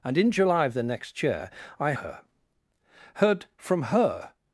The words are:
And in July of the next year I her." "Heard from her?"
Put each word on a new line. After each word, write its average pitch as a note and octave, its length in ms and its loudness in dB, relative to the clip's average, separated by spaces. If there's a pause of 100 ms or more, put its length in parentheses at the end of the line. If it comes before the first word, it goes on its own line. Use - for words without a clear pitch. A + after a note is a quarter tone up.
And C3 140 0
in A3 140 4
July F3 340 4
of B2 80 -2
the A#2+ 100 -2
next - 380 -6
year G2 300 -2 (280)
I D3 140 -2
her." - 300 -10 (920)
"Heard G3+ 300 2 (100)
from D#3+ 340 -2
her?" D#3+ 440 0 (200)